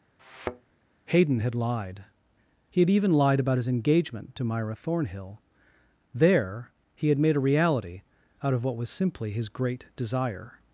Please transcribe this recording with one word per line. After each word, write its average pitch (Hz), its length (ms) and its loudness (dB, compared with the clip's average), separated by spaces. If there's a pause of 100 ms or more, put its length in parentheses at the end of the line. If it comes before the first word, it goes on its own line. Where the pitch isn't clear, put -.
(1120)
Hayden 151 280 4
had 117 160 -2
lied. 110 480 -4 (680)
He 180 100 2
had 175 80 4
even 196 240 2
lied 139 260 4
about 131 180 0
his 120 100 -2
engagement 127 720 0
to 131 60 -4
Myra 113 320 -4
Thornhill. 101 640 -6 (760)
There, 120 560 2 (240)
he 151 140 -2
had 143 100 4
made 156 180 4
a 135 80 0
reality 139 560 0 (420)
out 139 120 0
of 117 100 -2
what 127 100 -2
was 117 140 -6
simply 170 420 -4
his 110 180 -4
great 127 360 -4 (100)
desire. 117 600 -4 (180)